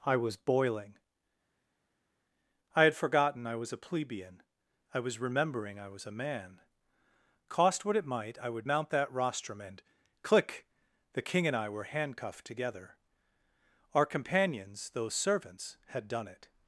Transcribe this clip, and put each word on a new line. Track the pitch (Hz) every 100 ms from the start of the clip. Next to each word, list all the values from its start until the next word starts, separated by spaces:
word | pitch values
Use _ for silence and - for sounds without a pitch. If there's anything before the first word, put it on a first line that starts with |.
I | - 131
was | 117
boiling. | 104 - 131 131 107 101 - _ _ _ _ _ _ _ _ _ _ _ _ _ _ _ _ _
I | -
had | 156 151
forgotten | 147 147 143 127 120
I | 117
was | 117
a | 117
plebeian, | - 170 139 107 92 92 _ _ _ _ _
I | 131
was | 123 110
remembering | 123 127 156 123 104 101
I | 101
was | 98 110
a |
man. | 107 143 127 92 92 _ _ _ _ _ _ _ _ _
Cost | - 180 185
what | 202 208
it |
might, | 147 123 107 -
I | 123
would | 113 113
mount | 147 151
that | 143 143
rostrum | 127 127 - - 104
and | 101 95 _ _ _ _
Click! | - 214 - - _ _ _ _ _
the | -
king | - 180 165
and | 120
I | 107
were | 104
handcuffed | 101 151 147 127 113 - -
together! | 117 123 101 92 - _ _ _ _ _ _ _ _ _
Our | 147
companions, | 147 156 123 185 190 123 98 101 -
those | 123 113
servants, | - 196 202 90 92 - - -
had | 131 107
done | 117 101
it | 92 - _